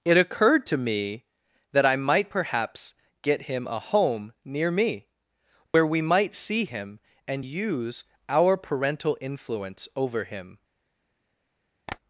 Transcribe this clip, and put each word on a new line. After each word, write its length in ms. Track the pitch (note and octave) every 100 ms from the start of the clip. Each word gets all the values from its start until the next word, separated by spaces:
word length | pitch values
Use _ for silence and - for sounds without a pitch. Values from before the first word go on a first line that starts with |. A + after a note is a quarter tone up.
It 140 | F3 E3+
occurred 500 | F3 - A3 D4+ -
to 100 | C#3+
me, 480 | B2 G#2 G2+ A2 _ _ _ _ _
that 140 | C#3 C3+
I 100 | C3
might 360 | C3+ E3+ F#3
perhaps 640 | G3+ E3 A#2+ A2 - - _ _ _
get 220 | C#3+ C#3+
him 240 | - B2+ B2
a 100 | A2
home 540 | - G#3 E3 A2+ G#2 _ -
near 260 | C#3+ E3
me, 360 | F3 A3+ G#2 _ _ _ _ _ _ _
where 200 | D#3+ D#3+
we 140 | D#3+
might 340 | D#3+ F3+ G#3+
see 300 | - - A3
him 360 | G#3+ A#2 G2+ G#2+ _ _ -
and 160 | C#3
use 640 | C3 D#3+ A3 C#3+ A#2 A#2+ - _ -
our 280 | C#3+ F3+ F#3+
parental 640 | - C3+ C3+ D3+ D#3+ -
influence 680 | C3 C#3 - A2 F#2+ F#2+ - -
over 280 | C3 A#2
him. 340 | F#2 G2+ F#2 F#2 _ _ _ _ _ _ _ _ _ _ _ _ - -